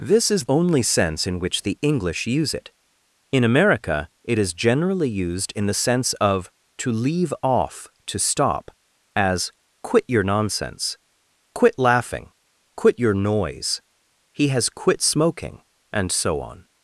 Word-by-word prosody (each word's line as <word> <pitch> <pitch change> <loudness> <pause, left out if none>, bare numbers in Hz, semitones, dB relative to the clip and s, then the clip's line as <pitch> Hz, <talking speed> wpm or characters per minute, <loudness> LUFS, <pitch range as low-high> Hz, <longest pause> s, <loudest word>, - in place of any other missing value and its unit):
This 220 +3 +4
is 205 -4 +1
only 155 0 +3
sense 80 -6 +2
in 90 -1 -4
which 90 0 -1
the 100 -2 -4
English 135 - -1
use 135 +2 0
it. - - -10 0.6
In 135 -2 +3
America, 85 -8 +3
it 120 -2 -1
is 95 -5 0
generally 145 - +1
used 95 -1 -4
in 105 -2 -2
the 100 - -1
sense 125 +3 +2
of 95 -3 0 0.3
to 125 - -2
leave 140 +11 -1
off, 130 -2 -1 0.2
to - - -5
stop; - - +1 0.4
as, 95 -3 0 0.3
"Quit - - +2
your 115 -5 +2
nonsense"; 100 +1 -2 0.6
"Quit 240 0 +4
laughing"; 125 -2 +1 0.4
"Quit - - +3
your 115 -4 +2
noise"; 100 -1 -2 0.5
"He 145 -1 +1
has 120 -5 +1
quit 185 - 0
smoking," 160 +1 +1 0.3
and 95 -4 -2
so - - +1
on. - - -15
115 Hz, 145 wpm, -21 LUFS, 100-140 Hz, 0.6 s, This